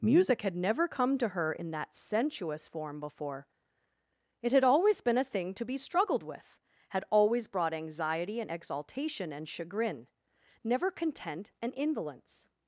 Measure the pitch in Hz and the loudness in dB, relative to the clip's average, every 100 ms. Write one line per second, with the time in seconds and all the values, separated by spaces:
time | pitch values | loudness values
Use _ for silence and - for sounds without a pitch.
0 | 214 311 370 247 196 175 180 240 339 - | 6 6 6 2 0 0 0 0 0 0
1 | 254 269 220 175 156 - 170 156 - - | 0 2 0 0 -2 -2 -4 -6 -8 -10
2 | - 214 294 - 170 151 - 165 151 147 | -2 0 0 -2 -6 -6 -6 -8 -8 -8
3 | 147 - 147 139 143 _ _ _ _ _ | -10 -6 -6 -6 -12 _ _ _ _ _
4 | _ _ _ _ 233 262 254 285 403 - | _ _ _ _ 2 4 6 6 6 4
5 | 240 233 269 202 180 190 220 262 - 349 | 2 2 0 -2 -4 -6 -6 -6 0 2
6 | 415 269 151 143 - _ _ _ _ 190 | 2 0 -2 -12 -14 _ _ _ _ -4
7 | - 208 208 240 220 190 165 160 160 151 | 4 4 6 4 0 0 0 -2 -6 -2
8 | 156 160 180 226 220 165 - 143 - - | -2 0 -2 -4 -4 -6 -4 -6 -6 -6
9 | 302 - 170 147 156 - 170 202 226 139 | -6 -4 -6 -6 -8 -8 -6 -2 -2 -2
10 | 120 _ _ _ _ _ 226 240 359 - | -12 _ _ _ _ _ -2 0 0 0
11 | 330 - 170 151 208 _ 240 - 302 262 | -2 -2 -6 -6 -10 _ -6 -2 -2 0
12 | 151 123 - - - _ | -4 -8 -18 -20 -20 _